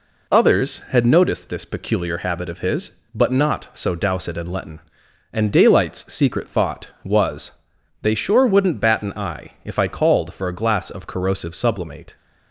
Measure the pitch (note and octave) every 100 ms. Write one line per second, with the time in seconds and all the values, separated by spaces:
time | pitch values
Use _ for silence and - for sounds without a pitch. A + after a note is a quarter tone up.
0 | _ _ _ G#3+ G3+ F#2+ C3+ - - B2+
1 | A#2 D#3+ F3 F2 - F2 - F#2+ - G#2
2 | F2 E2+ F#2 F2 F2 E2+ F#2 C#3 - _
3 | _ G#2+ A#2+ B2+ D3 G2+ - - G2 E2+
4 | G2 F#2 - E2+ E2+ F2+ - D#2 _ _
5 | _ _ _ A2+ G#2+ D3 A3+ C#3+ F2+ -
6 | - - C3+ - - A#2 F2+ C#2+ - _
7 | F#2+ G#2 F2 D2 - _ _ _ _ _
8 | A2 A2 - A3 C4 G3 F#3+ A#2 A2+ A2
9 | G#2 G#2 G2 D2 - _ - G#2 F#2+ -
10 | D#3+ A#2 E2 - F#2 F2+ A2+ G2+ - F#2
11 | - F#2 F#2 G2 F2 - A#2+ G#2 E2 D2+
12 | - - _ _ _